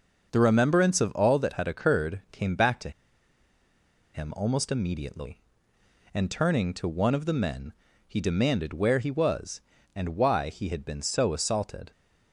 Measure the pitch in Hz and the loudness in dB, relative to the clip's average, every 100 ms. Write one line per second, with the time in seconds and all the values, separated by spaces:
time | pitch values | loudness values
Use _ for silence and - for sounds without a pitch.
0 | _ _ _ 117 117 113 131 175 185 185 | _ _ _ 4 6 6 4 4 4 2
1 | 104 - 107 139 135 - 85 82 160 113 | 0 2 4 4 0 -2 -6 0 2 2
2 | 78 90 _ - 98 85 117 120 80 - | 0 -6 _ -6 -4 2 2 2 -12 -14
3 | _ _ _ _ _ _ _ _ _ _ | _ _ _ _ _ _ _ _ _ _
4 | _ - 76 82 107 135 - 135 87 82 | _ -10 -8 -4 -2 -2 -2 -2 -2 -4
5 | 71 - 65 - _ _ _ _ _ _ | -6 -8 -12 -12 _ _ _ _ _ _
6 | _ 107 92 - 160 151 90 87 87 80 | _ -4 -4 0 0 0 -2 -2 -6 0
7 | 110 139 151 156 90 65 67 - _ _ | 0 0 -2 -2 -2 -4 -12 -16 _ _
8 | _ 104 92 87 135 117 78 76 107 131 | _ -4 0 2 2 0 -4 0 2 2
9 | 143 135 156 80 - - _ _ _ 98 | 0 0 0 -2 -8 -16 _ _ _ -6
10 | 87 82 131 101 73 - 95 82 73 73 | -4 2 2 2 -2 -6 -6 -4 -6 -6
11 | - - 117 78 - 107 101 95 92 _ | -4 0 0 0 -2 -2 -4 -10 -16 _
12 | _ _ _ | _ _ _